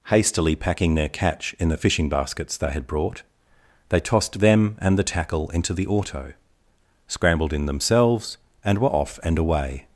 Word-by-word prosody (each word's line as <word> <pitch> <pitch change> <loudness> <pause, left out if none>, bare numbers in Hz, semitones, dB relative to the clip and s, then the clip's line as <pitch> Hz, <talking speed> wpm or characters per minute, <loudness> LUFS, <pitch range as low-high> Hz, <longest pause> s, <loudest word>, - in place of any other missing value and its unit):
Hastily 105 -7 +3
packing 80 +1 0
their 75 -1 0
catch - - -3
in 85 - +1
the 80 - -1
fishing 75 - +1
baskets 70 -1 -3
they - - -3
had - - -7
brought, 75 0 -4 0.7
they - - +3
tossed - - 0
them 110 0 +5
and 95 0 +2
the 100 - +3
tackle 85 -4 -3
into 85 +1 -2
the 95 +2 -3
auto, 95 -10 -4 0.7
scrambled 80 -3 +1
in 75 -1 -2
themselves, 115 - +2 0.3
and 100 -1 +1
were 135 +3 +3
off 75 -1 -2
and 80 -1 0
away. 70 -5 -2
85 Hz, 170 wpm, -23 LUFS, 75-105 Hz, 0.7 s, them